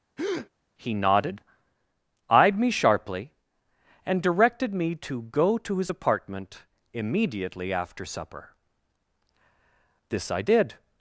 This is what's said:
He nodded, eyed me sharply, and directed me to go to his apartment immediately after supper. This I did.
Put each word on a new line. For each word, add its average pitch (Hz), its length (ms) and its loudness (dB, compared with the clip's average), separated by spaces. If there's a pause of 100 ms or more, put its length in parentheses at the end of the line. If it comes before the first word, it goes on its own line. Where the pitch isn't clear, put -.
(760)
He 120 160 -6
nodded, 101 480 2 (880)
eyed 170 280 6
me 240 120 0
sharply, 107 640 0 (720)
and 185 180 -2
directed 202 500 2
me 170 220 -2
to 135 280 -8
go 160 360 2
to 202 200 -4
his 185 120 -4
apartment 98 760 -4 (280)
immediately 107 800 -4
after 90 320 -4
supper. - 500 -12 (1600)
This 101 200 -6
I 92 120 -2
did. 190 340 2 (260)